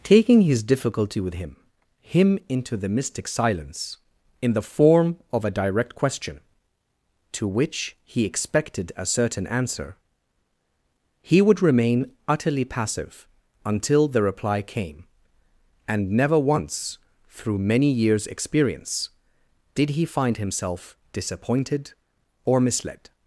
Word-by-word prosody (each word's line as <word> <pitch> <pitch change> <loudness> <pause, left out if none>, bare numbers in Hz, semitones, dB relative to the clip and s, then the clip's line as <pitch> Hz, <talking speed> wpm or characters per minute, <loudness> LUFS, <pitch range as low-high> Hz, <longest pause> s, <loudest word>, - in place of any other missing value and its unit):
Taking 225 +3 +8
his 135 - +3
difficulty 115 -4 0
with 90 -3 -5
him 85 -6 -10 0.5
him 195 +4 +3
into 130 -2 -3
the 100 -2 -5
mystic 130 +7 -3
silence 100 -12 -3 0.4
in 120 -2 +1
the 110 - 0
form 165 +9 +5 0.2
of 115 -3 -1
a 105 - -1
direct 100 +5 -1
question, 140 -1 -3 0.9
to - - -4
which 135 +11 -2
he 120 - -2
expected 100 - -2
a 95 - -8
certain 115 -5 0
answer, 125 +1 -4 1.3
he 170 - +5
would 205 -1 +5
remain 125 -4 +3 0.2
utterly 150 -3 0
passive 115 -3 -6 0.4
until 145 +9 +2
the 130 -6 +1
reply 100 +1 -1
came, 100 - -9 0.8
and 105 -3 -2
never 140 +9 +4
once 140 - -1 0.3
through 105 -2 -5
many 115 +9 +3
years' 110 -4 +2
experience 150 -7 -2 0.6
did 145 +2 +1
he 165 +3 0
find 135 -8 -1
himself 95 -3 -5 0.2
disappointed 135 +4 -3 0.5
or 130 +1 +4
misled." 125 -2 -1
120 Hz, 120 wpm, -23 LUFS, 105-145 Hz, 1.3 s, Taking